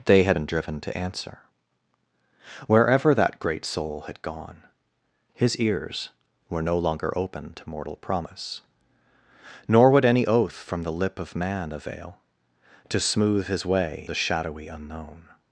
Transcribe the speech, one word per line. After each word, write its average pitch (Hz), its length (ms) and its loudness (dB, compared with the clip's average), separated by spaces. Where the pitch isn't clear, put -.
They 98 180 8
had 90 140 4
been 80 120 0
driven 78 360 -4
to - 160 -8
answer. - 420 -8
Wherever 123 480 6
that 104 240 2
great - 260 -4
soul 76 420 -6
had - 160 -14
gone, 80 420 -12
his - 240 0
ears 101 540 -4
were 82 140 -4
no 85 140 0
longer 80 400 -2
open 82 380 -6
to - 140 -16
mortal 78 280 -8
promise, - 640 -8
nor 117 240 8
would 135 140 6
any 120 220 4
oath 107 260 2
from - 300 -6
the 82 100 -4
lip 92 260 -2
of 82 160 -10
man 87 380 -4
avail 80 460 -12
to 98 120 0
smooth 104 460 2
his 95 180 -4
way 90 440 0
the 80 100 -8
shadowy 80 540 -4
unknown. 78 560 -14